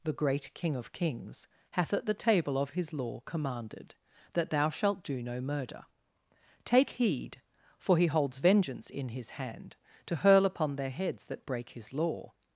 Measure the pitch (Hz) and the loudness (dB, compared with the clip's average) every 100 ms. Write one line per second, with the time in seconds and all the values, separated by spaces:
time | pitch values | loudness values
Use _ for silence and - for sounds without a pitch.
0 | 160 135 147 143 - - 170 135 113 - | -4 0 0 0 -6 -4 -4 -2 -6 -4
1 | 170 117 98 - - _ _ - 175 202 | -2 -2 -8 -12 -14 _ _ -2 0 -2
2 | 226 208 - 196 147 135 139 180 165 147 | -2 -2 2 2 2 -2 -2 -4 -4 -4
3 | 123 117 - 165 143 123 113 - - - | -4 -6 -6 -4 -2 -4 -8 -12 -14 -20
4 | _ _ - 170 156 151 151 - 202 202 | _ _ -4 -4 0 2 0 2 0 0
5 | - 131 120 123 131 147 131 - - _ | -4 -6 -4 -4 -4 -4 -6 -10 -16 _
6 | _ _ _ _ _ _ - 247 285 - | _ _ _ _ _ _ 4 4 4 2
7 | 233 127 120 - _ _ _ _ - 170 | 2 2 -4 -14 _ _ _ _ 4 6
8 | 170 156 143 131 165 208 170 117 - 139 | 6 4 0 4 6 6 4 -6 -8 -6
9 | 127 123 113 - 127 - - - _ - | -6 -6 -8 -8 -8 -8 -14 -18 _ -20
10 | - 170 196 196 190 - 151 139 135 131 | -6 2 6 8 6 0 -2 0 -6 -4
11 | 190 117 - - - 123 117 123 110 135 | -4 -4 -10 -10 -4 -6 -6 -14 -8 -2
12 | 170 104 - _ _ | -2 -2 -10 _ _